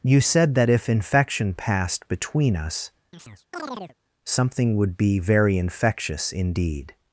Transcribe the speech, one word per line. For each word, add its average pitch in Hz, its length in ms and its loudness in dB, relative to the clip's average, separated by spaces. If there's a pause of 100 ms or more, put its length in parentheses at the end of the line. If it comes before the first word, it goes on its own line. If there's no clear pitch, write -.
"You 135 160 6
said 156 360 2
that 120 140 4
if 120 200 2
infection 113 640 0
passed 92 540 -4
between 127 480 -2
us, 80 340 -8 (1300)
something 123 520 0
would 98 200 0
be 101 220 2
very 101 400 2
infectious 90 760 -4
indeed?" 82 600 -4 (200)